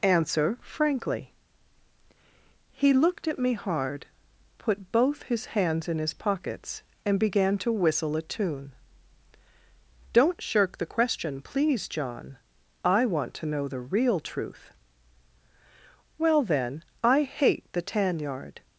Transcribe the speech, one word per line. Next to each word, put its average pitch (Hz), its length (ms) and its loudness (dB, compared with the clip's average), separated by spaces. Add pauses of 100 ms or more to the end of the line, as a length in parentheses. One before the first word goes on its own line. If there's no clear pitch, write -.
Answer 175 580 2
frankly." 240 720 -2 (1400)
He 277 220 4
looked 311 340 2
at 311 100 -2
me 254 160 0
hard, 143 540 -2 (500)
put 196 340 -2
both 262 320 2
his 233 220 -4
hands 165 420 0
in 165 100 -2
his 156 160 -4
pockets, - 720 -6 (220)
and 202 140 2
began 196 400 2
to 233 120 -2
whistle 160 440 0
a 160 60 -2
tune. 139 500 -4 (1400)
"Don't 285 280 4
shirk 196 360 0
the 165 80 -2
question, 156 560 -4
please, 277 460 0
John. 131 500 -8 (460)
I 202 220 4
want 160 300 -2
to - 100 -8
know 147 220 -2
the 131 120 -6
real 185 400 0
truth." - 520 -8 (1500)
"Well, 311 260 4
then, 143 400 0 (200)
I 269 200 4
hate - 500 0
the 175 80 -2
tan 185 380 0
yard." 139 420 -8 (160)